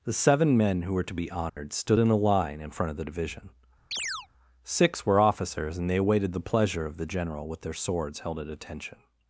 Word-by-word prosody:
The 115 - -4
seven 145 +1 +5
men 100 -5 +3
who 95 +2 -4
were 90 - +1
to - - -9
be 85 -1 -5
honored 80 -4 -7
stood 110 -1 +3
in 115 0 +5
a 110 - +5
line 95 -8 +2
in 75 0 -11
front 85 -3 -3
of 75 - -10
the 80 - -5
division. 75 0 -7 1.1
Six 170 -7 +2
were 100 0 +5
officers 90 -6 +1
and 90 +1 -3
they 90 - +2
awaited 100 -1 +2
the 90 - -4
pleasure 95 -4 0
of 75 0 -8
the 80 - -6
general 80 -3 -5
with 80 +1 -9
their 80 - -7
swords 80 -6 -3
held 80 -2 -6
at 75 - -9
attention. 75 -1 -11
90 Hz, 220 wpm, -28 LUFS, 80-105 Hz, 1.1 s, seven